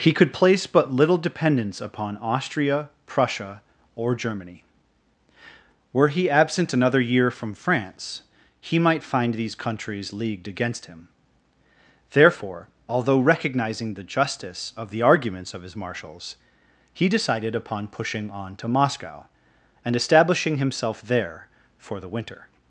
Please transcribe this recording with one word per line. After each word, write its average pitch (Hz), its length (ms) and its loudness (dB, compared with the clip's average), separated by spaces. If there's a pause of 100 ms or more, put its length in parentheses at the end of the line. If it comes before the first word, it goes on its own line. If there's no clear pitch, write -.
He 156 120 4
could 156 200 4
place 185 320 4
but 139 300 2
little 156 240 4
dependence 147 600 -2
upon 104 440 -8
Austria, 139 680 -2 (160)
Prussia, 104 560 -2 (340)
or 117 200 0
Germany. 95 480 -8 (1300)
Were 135 140 4
he 175 200 0
absent 156 460 2
another 127 260 4
year 123 300 2
from 113 240 -8
France - 720 -6 (360)
he - 200 0
might 160 240 2
find 120 320 0
these 110 180 -4
countries 104 580 -6
leagued 104 360 -6
against 117 400 -4
him. 85 220 -20 (1040)
Therefore, 104 540 4 (220)
although 127 300 2
recognizing 123 760 0
the 92 160 -12
justice - 680 -4
of 113 140 -12
the 110 140 -4
arguments 120 500 2
of 95 80 -12
his 90 140 -16
marshals, 90 600 -12 (560)
he - 160 0
decided 113 460 0
upon 107 320 -4
pushing 107 460 -8
on 98 240 -12
to 117 120 -10
Moscow, 117 600 0 (580)
and 120 100 0
establishing 160 640 4
himself 123 480 -4
there 104 420 -2 (300)
for - 220 -10
the 92 100 -12
winter. 98 380 -10 (240)